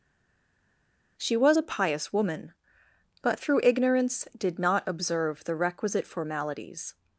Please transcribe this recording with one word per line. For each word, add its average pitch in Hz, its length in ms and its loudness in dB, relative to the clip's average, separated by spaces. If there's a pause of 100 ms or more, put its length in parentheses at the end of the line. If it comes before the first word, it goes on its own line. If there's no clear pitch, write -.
(1160)
She - 180 -2
was 285 220 6
a 320 80 4
pious 165 480 -2
woman 180 420 -2 (680)
but - 180 0
through 285 240 2
ignorance 254 640 2 (100)
did 180 220 -2
not 185 280 0
observe 165 580 -4
the 165 100 -2
requisite 175 500 -2
formalities. 151 880 -8 (260)